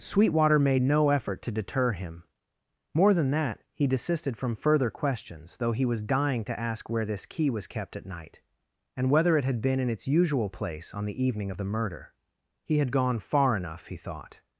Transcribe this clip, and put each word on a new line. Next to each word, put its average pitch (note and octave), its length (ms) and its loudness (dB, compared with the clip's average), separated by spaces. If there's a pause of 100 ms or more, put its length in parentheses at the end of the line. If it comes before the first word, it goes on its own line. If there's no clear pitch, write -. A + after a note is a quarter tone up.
Sweetwater D#3 560 4
made C3+ 240 4
no D3 300 4
effort B2+ 340 0
to A#2+ 80 -4
deter A#2 400 0
him. E2+ 320 -6 (720)
More G3 180 4
than D3+ 180 2
that C#3+ 420 -2
he D3 120 0
desisted C3 520 -2
from A#2+ 180 -2
further C#3+ 360 2
questions F2 680 -6
though A#2 160 0
he B2+ 120 0
was A2+ 280 -2
dying C3+ 320 0
to - 140 -6
ask A2+ 300 -6
where A2+ 160 -2
this G#2 220 -4
key D3+ 240 -2
was G#2+ 160 -4
kept - 300 -8
at F#2+ 100 -10
night, E2+ 340 -12 (540)
and C3 160 0
whether E3 260 4
it C#3 60 2
had B2+ 180 0
been C3 200 0
in B2+ 80 0
its A#2 180 -4
usual C#3+ 420 2
place E2 460 -6
on G#2 100 -4
the G#2 160 -4
evening G#2+ 300 0
of F#2+ 80 -4
the G2 80 -4
murder. G2 480 -4 (500)
He D#3 140 -2
had C#3 160 2
gone B2+ 280 2
far C3+ 360 2
enough, E2 300 -6
he F#2 100 -8
thought. - 460 -12 (180)